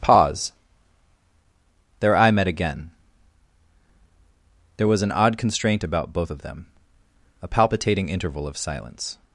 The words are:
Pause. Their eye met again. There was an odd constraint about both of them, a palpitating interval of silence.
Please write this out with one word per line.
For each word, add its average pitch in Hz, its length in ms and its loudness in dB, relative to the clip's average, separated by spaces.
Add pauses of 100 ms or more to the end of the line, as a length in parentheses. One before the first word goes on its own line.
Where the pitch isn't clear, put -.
Pause. 80 500 4 (1500)
Their 104 160 4
eye 110 160 6
met 98 160 2
again. 80 420 -6 (1900)
There 107 100 0
was 107 160 2
an 101 100 0
odd 110 240 2
constraint 107 480 -2
about 82 280 -4
both 85 180 -4
of 73 100 -10
them, 80 260 -14 (760)
a 90 60 -14
palpitating 107 600 2
interval 73 400 -4
of 71 80 -10
silence. - 600 -10 (160)